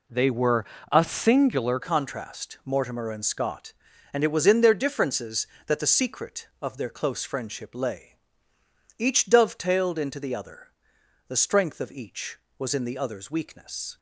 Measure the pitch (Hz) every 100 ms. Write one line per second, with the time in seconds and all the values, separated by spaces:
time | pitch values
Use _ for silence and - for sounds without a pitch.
0 | _ 120 131 117 123 117 - - - 151
1 | 165 - 226 262 277 143 120 127 - 160
2 | 139 107 - - - - 135 135 127 120
3 | 113 107 104 - 117 71 - _ _ _
4 | _ 143 151 151 151 226 226 196 277 -
5 | 160 - 113 110 - - - 151 147 -
6 | 254 - - - - _ 135 120 123 -
7 | 147 117 - 135 110 - 107 123 131 98
8 | - _ _ _ _ _ _ _ _ -
9 | 240 262 - 233 214 - 185 185 185 160
10 | 139 139 135 113 92 82 - _ _ _
11 | _ _ _ 127 - 202 139 - 127 135
12 | 107 - - - _ _ 131 139 120 131
13 | 131 101 98 160 - 104 - - - -